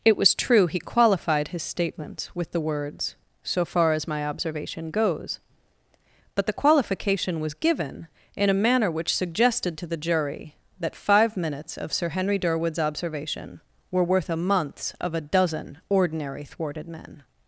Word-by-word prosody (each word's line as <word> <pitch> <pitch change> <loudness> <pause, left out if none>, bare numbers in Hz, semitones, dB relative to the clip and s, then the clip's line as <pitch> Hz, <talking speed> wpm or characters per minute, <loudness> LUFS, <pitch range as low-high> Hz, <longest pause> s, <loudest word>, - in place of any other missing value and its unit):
It 220 -2 +7
was - - +8
true 225 -7 +5
he 175 +1 -2
qualified 170 -10 +3
his 175 -1 -5
statements 165 -2 -4
with 175 -2 -5
the 170 - 0
words 150 -1 -3 0.3
"so 180 - 0
far 170 -2 +3
as 155 -1 -2
my 150 -2 -2
observation 160 +1 -4
goes," 215 +6 0 1.0
but - - -1
the - - -2
qualification 200 - +2
was 155 -1 -3
given 265 - -1 0.3
in 200 0 +2
a 195 +1 +3
manner 235 -3 +4
which 160 0 0
suggested 180 -1 +1
to 175 - -7
the 165 -2 -5
jury 155 -2 -2 0.2
that 165 -2 -3
five 210 +1 +4
minutes 160 -2 -4
of - - -7
Sir 170 - 0
Henry 190 +4 0
Durwood's 165 -2 0
observation 155 -1 -4 0.3
were 185 0 +3
worth 180 -1 +1
a 165 - 0
month's 180 -3 -1
of 180 - -3
a 165 - -1
dozen 160 -2 0
ordinary 160 -7 0
thwarted 155 +2 -7
men. 160 -3 -13
165 Hz, 160 wpm, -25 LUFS, 155-190 Hz, 1.0 s, was